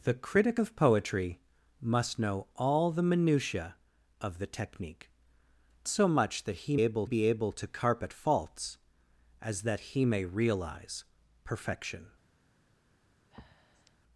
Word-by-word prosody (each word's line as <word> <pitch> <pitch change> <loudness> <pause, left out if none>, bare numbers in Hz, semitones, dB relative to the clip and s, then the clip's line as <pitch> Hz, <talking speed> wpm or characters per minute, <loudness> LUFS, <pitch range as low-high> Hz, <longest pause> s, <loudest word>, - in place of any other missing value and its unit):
The 125 - +3
critic 205 - +3
of 225 -1 0
poetry 100 - +3 0.4
must 120 +1 +1
know 100 -3 -2
all 150 +7 +3
the 175 +2 -1
minutiae 145 - +2 0.5
of 90 -5 -6
the 100 - -6
technique - - -10 0.8
so 205 - +5
much 160 -4 +2
that - - -5
he 145 -1 -2
able 110 -2 +2
be 115 -1 +1
able 110 -2 +2
to - - -8
carp - - 0
at - - -7
faults - - -1 0.6
as 105 -3 -4
that 110 -3 -1
he 130 +7 0
may 105 -6 +2
realize 95 -4 -2 0.4
perfection. - - -6
115 Hz, 125 wpm, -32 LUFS, 100-150 Hz, 0.8 s, so